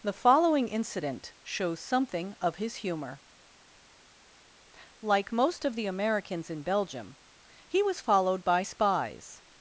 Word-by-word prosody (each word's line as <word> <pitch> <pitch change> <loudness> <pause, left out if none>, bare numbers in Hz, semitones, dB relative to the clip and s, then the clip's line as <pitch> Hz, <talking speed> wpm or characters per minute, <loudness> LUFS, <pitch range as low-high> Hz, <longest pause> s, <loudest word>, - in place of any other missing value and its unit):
The 205 -1 -2
following 275 - +5
incident 215 - -5
shows 170 -3 -3
something 205 -8 -1
of 175 -2 0
his 220 +5 -5
humor. 150 - -6 1.8
Like 200 0 +1
most 275 +7 +1
of 275 -5 0
the 230 -3 -3
Americans 195 -3 -2
in 155 -3 -8
Belgium 195 +3 -3 0.5
he 380 +3 +2
was 390 -3 -1
followed 185 -4 +3
by 180 0 +4
spies. 200 -1 -1
200 Hz, 125 wpm, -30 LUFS, 180-235 Hz, 1.8 s, following